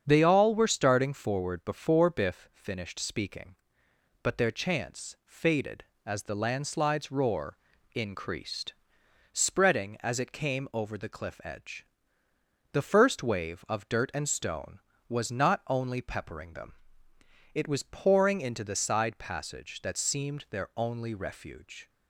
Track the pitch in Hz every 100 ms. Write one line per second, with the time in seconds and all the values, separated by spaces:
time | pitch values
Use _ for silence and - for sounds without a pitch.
0 | - 151 160 190 220 220 220 - 139 127
1 | 135 139 - 98 90 87 - - - 160
2 | 170 165 95 - - _ - 92 87 -
3 | - - 101 - - - _ _ _ _
4 | _ _ 123 - 117 - 180 156 76 -
5 | - - _ - 165 151 62 55 - _
6 | - 104 - 104 110 131 147 - 147 151
7 | - 135 127 92 71 _ _ _ _ 123
8 | 104 92 - 82 - - - _ _ _
9 | _ _ _ - - - 190 131 98 107
10 | 117 123 123 - 151 131 139 113 104 104
11 | 107 - 98 - 87 65 - - _ _
12 | _ _ _ _ _ _ _ 143 - 202
13 | 254 - 123 95 82 85 - 107 - 117
14 | 120 143 147 - 101 78 76 87 _ _
15 | _ 120 113 120 151 196 - 131 127 123
16 | - 120 - 80 82 78 - - - -
17 | - _ - - _ 156 156 139 - -
18 | 196 196 196 196 127 117 104 98 - 110
19 | 113 - - 82 - 65 62 - 92 90
20 | - 143 143 143 - 104 90 - 117 117
21 | 117 104 82 - 76 60 - - - _